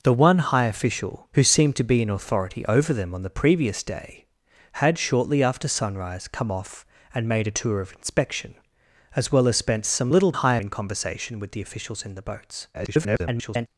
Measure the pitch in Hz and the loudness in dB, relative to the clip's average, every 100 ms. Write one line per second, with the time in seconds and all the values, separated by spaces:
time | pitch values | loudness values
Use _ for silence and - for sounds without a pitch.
0 | 131 123 160 185 143 131 120 - 123 - | 4 6 6 6 2 2 2 0 -2 -2
1 | 98 - _ - 131 - 151 131 117 123 | -8 -10 _ 2 4 6 4 2 2 2
2 | 107 98 - 107 92 - - 117 156 123 | 2 -2 0 -2 -2 -6 2 2 2 -2
3 | 87 92 92 - 147 175 123 - - 92 | -4 -6 -8 0 4 4 2 -4 -8 -10
4 | - - _ _ _ _ _ - 147 165 | -12 -20 _ _ _ _ _ 0 0 2
5 | - 123 123 143 127 - 143 - 107 98 | 0 0 2 2 2 0 -4 -2 -2 -4
6 | 92 92 - - 113 95 95 - _ _ | -8 -10 -10 -6 -4 -4 -8 -18 _ _
7 | _ 123 113 110 107 104 117 101 92 - | _ -6 0 0 0 -2 -2 -2 -4 -10
8 | - - 135 - - - _ _ _ _ | -2 -2 -2 -6 -10 -20 _ _ _ _
9 | _ - 120 135 123 113 - 110 - - | _ -4 2 4 4 2 0 -2 -2 -2
10 | 123 175 190 - 127 120 101 - 101 101 | 2 4 4 2 0 0 -2 -6 -6 -6
11 | 92 92 - 113 101 107 98 107 - 110 | -6 -8 -8 -8 -8 -8 -10 -12 -10 -10
12 | 104 95 101 104 _ - - - - 156 | -10 -10 -10 -12 _ -16 -14 -10 0 0
13 | 196 220 87 117 - 113 117 | 2 -2 0 -4 -4 -6 -6